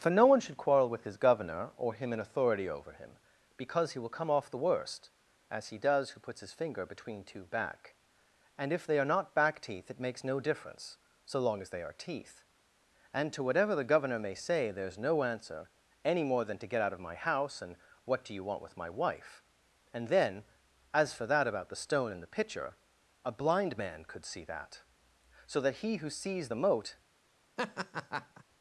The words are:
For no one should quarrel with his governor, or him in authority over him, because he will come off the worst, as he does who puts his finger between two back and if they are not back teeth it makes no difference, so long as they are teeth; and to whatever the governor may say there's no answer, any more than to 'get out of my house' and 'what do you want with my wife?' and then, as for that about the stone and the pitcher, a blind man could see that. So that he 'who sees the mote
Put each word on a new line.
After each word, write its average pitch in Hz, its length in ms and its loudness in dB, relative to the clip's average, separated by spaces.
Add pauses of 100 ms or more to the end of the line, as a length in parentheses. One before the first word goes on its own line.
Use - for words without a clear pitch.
For - 80 4
no 196 160 10
one 269 140 10
should 156 180 -6
quarrel 139 320 6
with 117 140 -4
his 101 140 -6
governor, 107 600 4
or 120 160 -2
him 120 180 -6
in 113 80 -2
authority 110 480 0
over 73 260 -6
him, 60 240 -18 (380)
because - 380 -2
he 135 60 -8
will 117 100 -6
come 160 220 -4
off 147 180 2
the 131 80 -8
worst, - 540 -2 (400)
as 107 180 -6
he 110 80 -10
does 139 340 2
who - 80 -18
puts - 220 -12
his 98 120 -14
finger 117 340 -6
between 101 360 -12
two 95 200 -14
back - 500 -6 (640)
and 143 160 -2
if 175 120 -2
they 151 140 4
are 139 60 4
not 160 280 2
back 151 260 4
teeth 95 300 -10
it 131 100 -12
makes 127 260 -6
no 135 140 0
difference, - 580 -6 (280)
so - 140 -2
long 110 240 0
as 87 80 -12
they 90 100 -6
are 76 120 -8
teeth; - 500 -12 (720)
and 147 180 0
to - 100 -6
whatever 175 340 2
the 143 80 0
governor 131 360 2
may 101 160 -4
say 147 360 0
there's 92 260 -6
no 143 260 2
answer, 87 460 -6 (340)
any 170 180 2
more 127 220 2
than 101 140 -4
to 110 100 -10
'get 113 140 0
out 101 100 2
of 90 80 -8
my 87 160 -8
house' 139 460 -2
and 90 140 -8 (300)
'what 123 200 -2
do - 80 -10
you 95 100 -6
want 98 180 -4
with - 160 -14
my 85 120 -6
wife?' 107 520 -4 (520)
and 120 140 -6
then, 113 360 2 (500)
as 151 200 4
for 113 140 -6
that 139 200 4
about 101 220 -4
the - 100 -10
stone 131 320 0
and 87 120 -10
the - 100 -18
pitcher, 92 420 -4 (480)
a 123 80 -2
blind 160 460 2
man 82 260 -6
could - 220 -14
see - 180 -10
that. - 380 -10 (640)
So - 160 -2
that 131 160 0
he 220 200 -2
'who 151 120 -4
sees 180 400 -4
the 113 80 -4
mote 170 400 2 (1700)